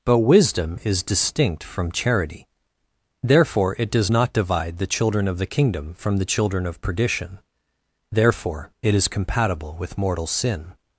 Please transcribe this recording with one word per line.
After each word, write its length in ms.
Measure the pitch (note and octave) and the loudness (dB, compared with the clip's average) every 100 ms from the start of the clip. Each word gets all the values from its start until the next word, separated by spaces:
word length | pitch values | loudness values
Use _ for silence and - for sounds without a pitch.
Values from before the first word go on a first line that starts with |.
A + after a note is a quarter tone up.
But 160 | - A#2+ | 4 4
wisdom 600 | A2+ F#3+ D3+ - D#2+ E2+ | 8 6 6 0 -4 -4
is 200 | A2 F#2 | -2 -2
distinct 600 | - G2 - - B2 D#2 | 0 -2 0 0 -2 -2
from 280 | - - F2 | -8 -6 -4
charity. 560 | - A#2+ A2+ D#2+ - - _ _ _ _ _ _ _ | -2 0 0 -2 -8 -20 _ _ _ _ _ _ _
Therefore 540 | A#2 D3 E3 G#2+ F#2 - | 4 4 4 2 0 -2
it 140 | A#2 | -2
does 180 | A#2+ G2 | 0 2
not 240 | A#2 B2 | 2 2
divide 460 | A#2 F#2 F2 E2 E2+ | 0 0 -2 -4 -6
the 100 | F#2+ | -6
children 400 | - A2+ G#2 G2 | 0 0 2 0
of 100 | F2+ | -2
the 80 | F#2 | -2
kingdom 480 | - C#3 E2+ D#2 E2+ | 2 2 0 -8 -6
from 200 | G#2 G2 | -2 0
the 80 | F#2+ | 0
children 400 | - G#2 F#2+ F2+ | 0 0 0 -4
of 140 | E2 | -4
perdition. 600 | - F2+ A#2 - F2+ F#2+ _ _ _ _ _ _ _ | -6 -2 -2 -2 -8 -14 _ _ _ _ _ _ _
Therefore 640 | G#2 A#2 G#2+ - D#2 D2+ _ | 2 4 2 -6 -8 -12 _
it 140 | A2 G2+ | 0 2
is 140 | - | 0
compatible 680 | - F#2+ A#2+ A2 E2+ D#2 D#2+ | -2 -2 0 -2 -4 -8 -8
with 200 | F2+ - | -8 -4
mortal 280 | G2 F2 E2 | -2 -2 -4
sin. 480 | - B2+ E2+ E2 - _ | -2 -2 -4 -8 -20 _